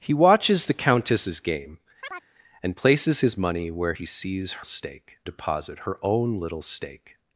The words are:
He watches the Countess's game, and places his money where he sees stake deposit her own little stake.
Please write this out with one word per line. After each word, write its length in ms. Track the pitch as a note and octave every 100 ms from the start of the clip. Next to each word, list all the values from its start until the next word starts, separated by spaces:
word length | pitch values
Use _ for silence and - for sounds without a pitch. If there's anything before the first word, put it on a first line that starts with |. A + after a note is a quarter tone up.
He 120 | -
watches 500 | D3 F3 G#3+ - F#3+
the 80 | -
Countess's 640 | - D3 B2 - A2+ - D#2+
game, 380 | - D#2 C#2 D#2 _ _ C#5 F4+ _ _ _ _
and 140 | -
places 460 | - C3 D3 - D3
his 160 | B2+ G2
money 340 | F2 E2+ E2+
where 220 | E2 F2
he 160 | E2+ E2+
sees 560 | - G2 F#2+ F#2+ -
stake 560 | - - C#2+ C#2 _ _
deposit 560 | - - - D2+ D2 D#2+
her 180 | - F#2+
own 360 | G2 A2 A#2+ G#2
little 220 | E2 D#2+
stake. 560 | - - D2 C#2 _ _ _